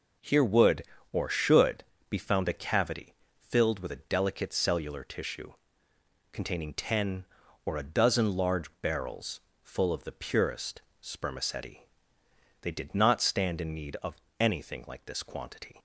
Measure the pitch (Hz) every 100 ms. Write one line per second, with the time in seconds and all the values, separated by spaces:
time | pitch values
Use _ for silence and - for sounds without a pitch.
0 | _ _ - 147 117 110 104 80 - -
1 | _ 90 73 - - 151 76 - - _
2 | _ 101 - 98 90 - - 101 87 -
3 | - _ _ _ _ 120 110 98 87 -
4 | _ 92 98 - 95 - - 87 76 71
5 | 65 - 76 - - - _ _ _ _
6 | _ _ _ - 95 87 78 - - 110
7 | 104 92 90 _ _ _ - 78 71 80
8 | 120 120 110 92 90 92 - _ 80 78
9 | 64 50 - - _ _ - - 92 78
10 | - - - 117 85 62 - - _ _
11 | - - 73 65 - 67 60 - _ _
12 | _ _ _ _ _ _ - 80 73 101
13 | 110 120 - - 92 82 80 80 73 -
14 | 90 - _ _ 113 85 - 64 - 64
15 | - 62 - 71 64 - - -